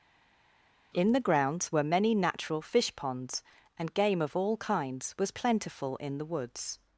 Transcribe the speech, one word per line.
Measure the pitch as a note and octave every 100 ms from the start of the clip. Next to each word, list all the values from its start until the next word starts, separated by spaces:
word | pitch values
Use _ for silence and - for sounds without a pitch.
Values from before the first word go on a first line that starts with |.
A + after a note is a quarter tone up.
| _ _ _ _ _ _ _ _ _
In | - G3
the | C4
grounds | A3 D3+ C3+ E3+ -
were | D#3
many | D3+ F3 G#3+
natural | A3 E3+ - - D#3
fish | - A#3+ - -
ponds, | C3+ B2+ B2+ - _ - _ -
and | E3
game | - G#3 F#3
of | D3+
all | F3+ G3 A3
kinds | - F#3+ C3+ C3 - -
was | F#3+
plentiful | - B3 A3 E3 - C#3 C3
in | C#3+ C#3+
the |
woods. | D#3 E3 A#2+ - - - _